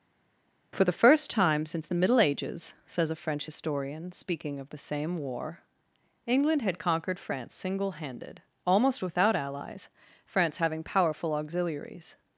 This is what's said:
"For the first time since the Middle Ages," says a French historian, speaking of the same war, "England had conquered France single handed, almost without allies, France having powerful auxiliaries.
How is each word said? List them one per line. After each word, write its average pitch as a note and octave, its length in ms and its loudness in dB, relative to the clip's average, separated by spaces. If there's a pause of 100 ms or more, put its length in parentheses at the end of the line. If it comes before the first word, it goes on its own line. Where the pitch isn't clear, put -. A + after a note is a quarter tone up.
(720)
"For G3 100 2
the F3+ 160 0
first C#4+ 300 6
time D#3 360 2
since D#3+ 200 -6
the - 100 -4
Middle F#3+ 240 4
Ages," C#3+ 540 0 (140)
says E3 240 -2
a D#3+ 60 -2
French D3 300 -4
historian, D3+ 680 -6
speaking D3 480 -6
of C3+ 100 -12
the D3 80 -12
same D3+ 380 -4
war, C#3 460 -6 (640)
"England C#4 340 2
had G3+ 180 -2
conquered E3+ 400 -2
France - 360 -6
single F#3+ 380 -4
handed, D3 500 -10 (240)
almost A#3 340 4
without F#3+ 340 2
allies, C#3 540 -6 (380)
France E3+ 320 0
having D#3+ 240 0
powerful E3 500 0
auxiliaries. D#3+ 840 -4 (220)